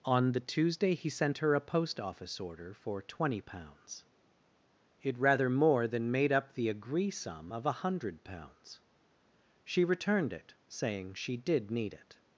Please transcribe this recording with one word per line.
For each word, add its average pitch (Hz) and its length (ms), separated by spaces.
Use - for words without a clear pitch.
On 127 280
the 123 80
Tuesday 165 560
he 156 140
sent 143 300
her 151 140
a 143 80
post 165 380
office 95 400
order 87 340
for 101 300
twenty 131 380
pounds. - 640
It 127 180
rather 131 320
more 131 380
than 117 240
made 139 200
up 135 220
the 117 160
agree 127 420
sum 82 420
of 117 140
a 143 180
hundred 165 400
pounds. - 560
She - 180
returned 180 480
it, - 240
saying 95 480
she 127 200
did 123 340
need 113 240
it. - 260